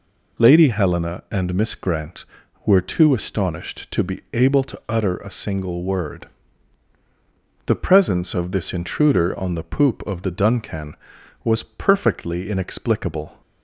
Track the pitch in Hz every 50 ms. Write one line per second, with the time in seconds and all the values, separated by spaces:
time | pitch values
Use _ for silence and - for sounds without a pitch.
0 | _ _ _ _ _ _ _ - 113 120 151 165 165 131 98 98 101 92 90 87
1 | 85 85 87 92 _ _ - 98 92 87 90 92 110 - - - - 95 82 78
2 | 78 80 - - - _ - - _ _ _ _ _ 107 98 92 - - - -
3 | 160 156 135 110 - - - 110 98 90 80 80 - - - - - _ - -
4 | 95 90 92 - _ _ - 120 127 135 139 139 131 - - - _ - 117 113
5 | 107 95 90 - - - - - - 107 98 98 92 90 87 87 90 95 95 92
6 | 85 76 78 82 - - _ _ _ _ _ _ _ _ _ _ _ _ _ _
7 | _ _ _ _ _ _ _ _ _ _ _ _ _ - 117 - - - 185 196
8 | 190 - 95 90 87 - - 92 87 90 98 95 - - - 87 87 - - -
9 | 151 151 127 92 85 90 - - 95 90 87 82 80 _ - - 147 135 - _
10 | - - 98 87 - 95 85 - 117 110 123 117 - - - 80 76 76 - _
11 | _ - - - - - _ _ _ 113 113 - - _ _ - - - 202 196
12 | - 113 98 - - 85 85 90 92 92 104 95 90 - - - _ 117 110 -
13 | - 87 80 78 76 76 - _ _ _ _ _